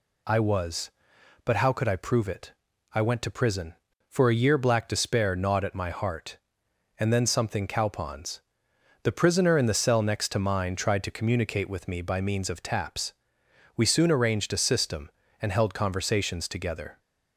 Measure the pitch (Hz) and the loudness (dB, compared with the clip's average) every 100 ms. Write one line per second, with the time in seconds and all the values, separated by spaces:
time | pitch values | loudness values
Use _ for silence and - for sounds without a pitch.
0 | _ _ - 110 107 101 87 85 - _ | _ _ 0 2 2 0 -2 -6 -10 _
1 | _ _ - _ - 98 131 127 113 95 | _ _ -20 _ -2 2 2 2 0 -2
2 | - 123 101 85 - _ _ _ _ 110 | 0 0 0 -8 -12 _ _ _ _ -2
3 | 110 117 - - 120 95 82 - _ _ | 0 0 -4 0 0 0 -8 -12 _ _
4 | _ - 123 117 131 147 127 117 - 101 | _ 2 4 4 4 4 4 2 0 -4
5 | - 120 104 92 98 98 95 98 87 - | 0 2 2 0 0 0 0 -4 -6 -4
6 | 101 80 - - _ _ _ _ _ _ | -4 -6 -12 -20 _ _ _ _ _ _
7 | 110 120 120 - 113 104 98 - 107 - | 2 2 2 0 0 -2 -2 -2 -2 -2
8 | 78 69 87 - _ _ _ _ _ _ | -10 -10 -12 -14 _ _ _ _ _ _
9 | - - 170 175 180 160 120 101 - 113 | -4 2 2 4 4 4 2 2 2 2
10 | 107 104 - 110 98 98 90 92 - 101 | 2 -2 -2 -2 0 0 -2 -2 0 0
11 | 95 - 110 123 110 104 92 95 - 87 | -2 -4 0 0 0 -2 -4 -6 -6 -8
12 | 87 95 98 98 92 85 - 110 82 - | -4 -2 0 -2 -4 -8 -4 -4 -4 -8
13 | - _ _ _ _ _ _ - 113 - | -10 _ _ _ _ _ _ 0 2 4
14 | 170 143 117 110 - 98 - 120 - 85 | 4 4 2 0 -2 -2 0 0 -2 -6
15 | 76 _ _ _ 107 95 107 - 101 92 | -12 _ _ _ -2 0 0 0 -2 -2
16 | - 107 - 87 - 92 90 76 76 - | 0 0 -2 -6 -8 -6 -6 -8 -10 -16
17 | _ _ _ | _ _ _